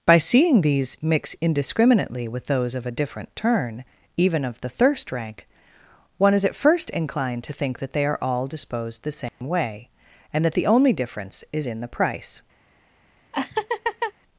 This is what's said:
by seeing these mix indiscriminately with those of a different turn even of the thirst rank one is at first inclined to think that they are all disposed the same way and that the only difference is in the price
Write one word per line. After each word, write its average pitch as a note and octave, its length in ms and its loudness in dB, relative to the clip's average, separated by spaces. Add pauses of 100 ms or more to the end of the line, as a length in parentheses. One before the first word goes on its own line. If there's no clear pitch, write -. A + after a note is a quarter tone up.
by E3+ 120 8
seeing C4 440 4
these C#3 400 2
mix D#3+ 400 0
indiscriminately D#3 840 2
with A#2+ 200 -8
those B2+ 280 0
of B2 100 -6
a B2 60 -4
different B2 440 -6
turn B2+ 480 -2 (340)
even E3 260 2
of B2 180 -6
the B2 80 -6
thirst C4 420 0
rank A2+ 360 -10 (720)
one G3+ 160 4
is G3 120 2
at - 100 0
first D#4+ 360 2
inclined C3 540 -4
to D3 80 -10
think C3 260 -4
that C3+ 140 -8
they D3 120 0
are D3 160 0
all C3 260 -2
disposed A#2 560 -6
the D3+ 100 -4
same - 360 -8
way A#2+ 400 -4 (440)
and D#3 120 2
that D#3+ 100 2
the - 120 2
only B3+ 260 6
difference A2+ 600 -6
is D3+ 140 -4
in A2+ 140 -4
the A#2+ 80 -6
price - 540 -4 (2000)